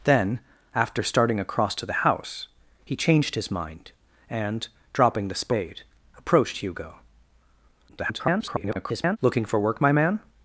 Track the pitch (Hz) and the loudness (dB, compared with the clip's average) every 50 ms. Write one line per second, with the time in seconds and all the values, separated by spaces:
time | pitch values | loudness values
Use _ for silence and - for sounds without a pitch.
0 | _ 156 143 123 95 98 120 123 _ _ _ _ _ _ - 120 117 - - - | _ 4 4 4 4 0 -2 -4 _ _ _ _ _ _ 0 0 0 0 -2 -4
1 | - - - 127 117 117 113 101 95 - - - 107 101 - - - 98 95 - | -4 0 2 4 4 4 2 -2 -4 -4 0 0 0 0 -2 -8 -6 -6 -4 0
2 | - 156 98 - - - - - - _ _ _ _ _ _ _ _ - 135 - | 2 2 2 0 -6 -14 -14 -16 -16 _ _ _ _ _ _ _ _ -10 -6 -2
3 | - - 160 151 139 - - 117 - - 101 90 82 78 78 - _ - _ _ | 2 4 4 4 4 0 -4 -6 -6 -4 -6 -6 -6 -8 -12 -18 _ -20 _ _
4 | _ _ _ _ _ _ 117 113 107 104 107 113 - - _ _ _ _ - - | _ _ _ _ _ _ -6 -4 -4 -4 -4 -6 -6 -10 _ _ _ _ 2 4
5 | 127 117 - 110 101 98 90 - - - 127 110 90 - - - - _ _ _ | 4 4 4 0 -4 -4 -6 -8 -2 -2 -2 -2 -2 -6 -12 -18 -20 _ _ _
6 | _ _ _ - - - - 156 117 - - - - 95 85 - 82 80 - - | _ _ _ -16 0 4 4 4 4 2 -4 -6 -6 -6 -6 -8 -12 -12 -14 -20
7 | _ _ _ _ _ _ _ _ _ _ _ _ _ _ _ _ _ _ - - | _ _ _ _ _ _ _ _ _ _ _ _ _ _ _ _ _ _ -10 -8
8 | 98 104 - - - 135 175 208 - - - 113 - 98 - - - - 120 - | -6 -6 -6 -4 -2 0 0 0 -2 -4 -6 -4 -4 -2 -4 -4 -4 -6 -6 -2
9 | - 170 202 - - 120 - 120 107 - - 107 104 107 113 - 143 143 147 147 | 0 -2 0 2 0 2 2 2 -2 0 0 2 2 0 0 2 2 4 4 4
10 | 151 170 208 214 - _ _ _ | 4 2 0 -2 -6 _ _ _